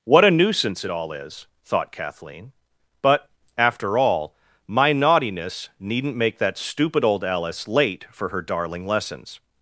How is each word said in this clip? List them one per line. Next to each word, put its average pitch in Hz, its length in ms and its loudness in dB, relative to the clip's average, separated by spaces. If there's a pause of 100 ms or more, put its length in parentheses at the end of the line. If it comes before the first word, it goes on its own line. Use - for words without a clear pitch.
"What 160 220 8
a 202 60 6
nuisance 165 520 0
it 95 80 -6
all 82 220 -6
is!" 76 360 -14 (180)
thought 87 260 -2
Kathleen. 80 600 -12 (480)
"But, 139 280 2 (280)
after 117 420 2
all, 87 340 0 (340)
my 135 260 2
naughtiness 131 760 0 (100)
needn't 120 360 -4
make 113 220 0
that 98 180 -2
stupid 151 480 -2
old 101 200 0
Alice 87 440 -4
late 107 440 0
for 92 180 -6
her 92 140 -4
darling 87 420 -4
lessons." 98 540 -6 (220)